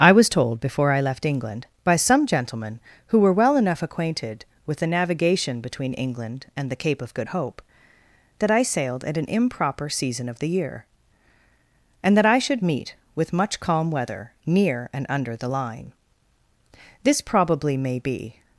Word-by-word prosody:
I 175 +4 +12
was 230 +1 +8
told 115 -2 +1
before 140 +3 +1
I 140 - +3
left 135 +2 -2
England, 120 -4 -4 0.2
by 175 -1 +5
some 255 - +5
gentlemen 115 - -3 0.3
who 225 - +5
were 200 -2 +7
well 235 +9 +5
enough 180 - +2
acquainted 160 -9 -5 0.2
with 150 -1 -5
the 170 - 0
navigation 175 -5 +1
between 130 +2 -6
England 125 0 -7
and 140 -2 -5
the - - -3
Cape 145 -2 -2
of 120 - -12
Good - - -6
Hope, - - -6 0.8
that 210 - +1
I 225 +3 +5
sailed 130 - -2
at 155 +2 -5
an 160 - -1
improper 185 - -1
season 125 -4 -3
of 120 -1 -10
the 150 - -3
year; 180 0 -3 1.2
and 195 +3 +5
that 215 - +7
I 225 +4 +7
should 265 -4 -1
meet 160 -9 -2 0.2
with 160 +2 -2
much 195 +4 0
calm 165 -1 0
weather, 120 -6 -5
near 165 -9 +1
and 135 0 -6
under 130 -4 -3
the 125 +2 -7
Line. 130 -3 -6 1.1
This 280 +3 +4
probably 165 - +1
may 130 -1 -3
be 120 -3 -7
145 Hz, 175 wpm, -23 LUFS, 125-180 Hz, 1.2 s, I